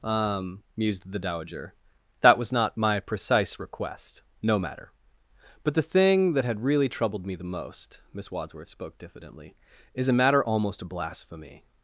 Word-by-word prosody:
"Um," 105 Hz, -3 st, -2 dB
mused 100 Hz, -4 st, -3 dB
the 105 Hz, -, -4 dB
Dowager, 85 Hz, -3 st, -7 dB, 0.5 s
"that -, -, +10 dB
was 120 Hz, 0 st, -4 dB
not 115 Hz, -3 st, +1 dB
my 110 Hz, -2 st, +2 dB
precise -, -, 0 dB
request, -, -, -10 dB, 0.2 s
no 110 Hz, -1 st, +3 dB
matter." 95 Hz, -, -8 dB, 0.7 s
"But 150 Hz, -, 0 dB
the 160 Hz, -, +3 dB
thing 190 Hz, +2 st, +4 dB
that 135 Hz, -3 st, +1 dB
had 115 Hz, -1 st, -3 dB
really 140 Hz, 0 st, +3 dB
troubled 105 Hz, -5 st, -3 dB
me 95 Hz, -1 st, -5 dB
the 90 Hz, -, -14 dB
most," 90 Hz, 0 st, -9 dB
Miss -, -, -10 dB
Wadsworth -, -, -9 dB
spoke -, -, -12 dB
diffidently, -, -, -18 dB, 0.4 s
"is 130 Hz, +1 st, -2 dB
a 130 Hz, -, +4 dB
matter 135 Hz, +3 st, +5 dB
almost 105 Hz, -3 st, -1 dB
a -, -, -8 dB
blasphemy. 80 Hz, -3 st, -10 dB
110 Hz, 160 wpm, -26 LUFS, 95-130 Hz, 0.7 s, that